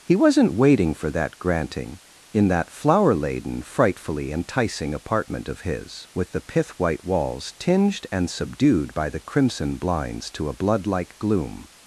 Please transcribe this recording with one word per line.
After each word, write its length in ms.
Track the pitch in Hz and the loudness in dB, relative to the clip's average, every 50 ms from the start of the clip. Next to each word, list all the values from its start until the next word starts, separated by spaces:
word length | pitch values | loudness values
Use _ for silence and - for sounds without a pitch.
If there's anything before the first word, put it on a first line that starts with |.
| - | 2
He 120 | - 170 | 2 4
wasn't 380 | 202 320 302 285 302 254 - 85 | 6 6 6 6 6 4 4 4
waiting 400 | 101 131 143 143 110 92 80 73 | 6 6 6 8 6 4 0 0
for 180 | - - 76 | -2 -4 -2
that 260 | 71 85 76 - - - | -2 -2 -2 -2 -4 -4
granting, 600 | - 90 85 82 73 - - - 60 57 67 - - - - - - - - | -2 0 0 0 -2 -4 -6 -8 -8 -8 -12 -16 -18 -20 -20 -20 -20 -2 2
in 140 | 107 104 | 4 4
that 220 | 95 90 85 - - | 4 4 2 0 -4
flower 440 | - - - 147 165 208 208 156 104 | -8 -2 0 2 4 4 4 4 2
laden, 480 | 76 73 71 65 64 - 64 62 64 | 2 0 -2 -4 -4 -6 -6 -8 -8
frightfully 680 | - - - - 131 101 - - - - 80 73 69 65 | -8 -6 0 2 2 2 0 -2 -6 -6 -6 -4 -4 -4
enticing 640 | 76 82 85 - - 131 117 101 - - 80 73 73 | -4 -4 -6 -4 -2 -2 -2 -2 -4 -6 -6 -6 -6
apartment 560 | 69 - - 110 110 - - - 62 - - | -6 -4 -2 -2 -2 -2 -4 -8 -8 -6 -8
of 120 | - - | -10 -8
his, 460 | - 90 71 52 - - - - - - - | -6 -6 -6 -6 -8 -12 -16 -18 -18 -8 -4
with 180 | 95 90 - | -4 -4 -4
the 100 | - - | -4 -8
pith 300 | - - - 165 156 - | -8 -2 -2 -2 -2 -2
white 320 | - - 90 85 78 - - | -4 -2 0 0 0 -2 -2
walls 500 | 85 95 85 71 65 62 65 - - - - | -2 0 0 0 -2 -4 -8 -10 -12 -14 -6
tinged 480 | - 175 180 190 196 202 190 - - - | 0 2 2 4 4 2 0 -4 -8 -4
and 180 | 101 95 90 85 | -2 -2 -2 -2
subdued 640 | - - 82 67 62 - 127 147 117 80 71 65 - | -2 -6 -8 -8 -2 2 4 4 4 2 0 -2 -4
by 160 | 78 76 76 | -4 -4 -4
the 100 | 76 80 | -4 -8
crimson 580 | - - - 147 135 120 - - 78 71 69 | -10 -2 0 2 2 2 0 -2 -4 -4 -4
blinds 540 | 65 76 90 87 78 69 60 57 58 - - | -2 -2 -2 -2 -2 -2 -4 -8 -10 -12 -12
to 160 | - - 78 | -8 -6 -6
a 60 | 73 | -6
blood 340 | 67 - 92 101 110 107 87 | -4 -2 0 0 0 0 0
like 300 | 104 98 90 90 - - - | -2 -2 -2 -4 -6 -10 -6
gloom. 500 | - 107 107 92 71 57 50 50 - - - - - | -2 0 0 0 -2 -4 -8 -14 -16 -20 -20 -20 -20